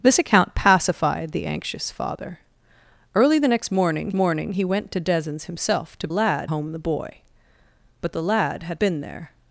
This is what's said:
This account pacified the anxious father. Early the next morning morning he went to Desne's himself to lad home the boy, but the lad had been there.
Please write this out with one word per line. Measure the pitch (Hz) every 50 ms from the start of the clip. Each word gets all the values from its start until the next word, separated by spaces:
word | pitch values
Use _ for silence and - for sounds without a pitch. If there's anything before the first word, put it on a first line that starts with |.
This | - 254 -
account | - 320 - - 190 - - -
pacified | - - 202 190 180 - - 170 - 160 147 147 160 160 160
the | 156 160 80
anxious | - - 156 - - - 151 - -
father. | - - - - - - - - 175 - _ _ _ _ _ _ _ _ _ _ _ _ _ _ _
Early | 190 240 294 311 311
the | 294
next | 262 240 233 - -
morning | 190 190 185 170 156 156 151 - 185
morning | 190 190 175 160 156 156 -
he | 190 185 190
went | 180 190 208 - -
to | - 185
Desne's | 160 180 175 165 151 156 147 156 -
himself | - 170 165 - - 202 135 - - - _
to | - 156
lad | 165 196 220 208 151 139 -
home | - 160 151 151 156
the | 160 165
boy, | 156 165 156 139 - - - - _ _ _ _ _ _ _ _ _ _ _ _ _ _ _ _
but | - 170
the | - 160 160
lad | 180 220 220 165 143 - - 170
had | 165 170
been | - 214 196 170 147
there. | 143 - 69 - 165 - _ _ _ _